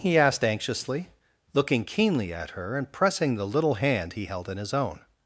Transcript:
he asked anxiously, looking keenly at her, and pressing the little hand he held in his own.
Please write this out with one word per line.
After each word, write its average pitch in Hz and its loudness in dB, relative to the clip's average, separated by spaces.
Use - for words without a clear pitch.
he 175 4
asked 143 6
anxiously, 120 -2
looking 135 2
keenly 135 0
at 85 -8
her, 98 -8
and 135 -6
pressing 165 2
the 101 -2
little 143 2
hand 101 0
he 101 -6
held 92 -8
in 95 -6
his 104 -6
own. 104 -4